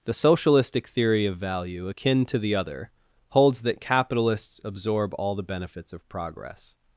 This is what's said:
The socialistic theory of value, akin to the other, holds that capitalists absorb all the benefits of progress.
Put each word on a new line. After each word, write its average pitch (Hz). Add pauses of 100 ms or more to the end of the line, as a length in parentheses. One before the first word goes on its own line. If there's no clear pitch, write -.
The 113
socialistic 147
theory 110
of 95
value, 90
akin 131
to 127
the 104
other, 82 (380)
holds 135
that 117
capitalists 117
absorb 104
all 101
the 101
benefits 90
of -
progress. 82 (200)